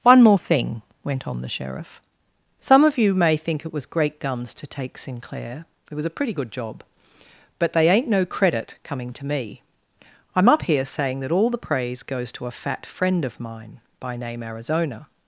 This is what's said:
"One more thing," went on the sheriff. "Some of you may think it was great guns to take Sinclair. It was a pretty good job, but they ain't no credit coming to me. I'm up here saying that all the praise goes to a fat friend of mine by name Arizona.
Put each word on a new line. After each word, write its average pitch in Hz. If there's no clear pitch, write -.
"One 247
more 208
thing," 120
went 135
on 123
the 123
sheriff. 135
"Some 262
of 302
you 208
may 170
think 156
it 156
was 147
great 151
guns 123
to -
take 131
Sinclair. 123
It 151
was 151
a 160
pretty 254
good 131
job, 110
but 165
they 160
ain't 214
no 196
credit 156
coming 127
to 139
me. 135
I'm 185
up 302
here 135
saying 135
that 135
all 208
the 240
praise 123
goes 123
to -
a 123
fat -
friend 185
of -
mine 113
by 123
name 120
Arizona. 139